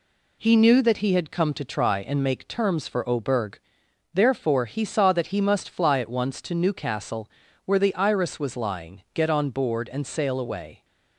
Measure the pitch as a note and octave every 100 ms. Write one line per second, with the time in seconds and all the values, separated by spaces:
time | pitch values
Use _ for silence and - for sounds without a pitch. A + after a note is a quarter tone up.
0 | _ _ _ _ A3+ A3+ A3+ B3 A#3 G#3+
1 | G#3 F3+ D#3+ - D3+ C#3+ C#3+ - A#2+ G2
2 | G2 C#3+ C3+ C3 - - G#3+ E3 - B2+
3 | A#2+ B2 G#2+ C3 G#2+ - _ _ _ _
4 | _ F3+ A#3 B3 E3 C#3 A#2 - G#3+ -
5 | G3 F3 D#3+ G3+ G3 G3+ - - E3 C3+
6 | A#2 B2 C3 - - E3+ F3+ F#3+ C3+ G#2+
7 | - A2+ G#2 _ _ _ - G3 G3 -
8 | G3+ G3+ F3 - C#3 B2+ A2 F#2 E2 F#2+
9 | _ - D#3+ D3+ C#3+ A#2+ B2+ A2+ A#2 C#3
10 | C#3 - C#3+ C3 B2 G2 D#2 - _ _
11 | _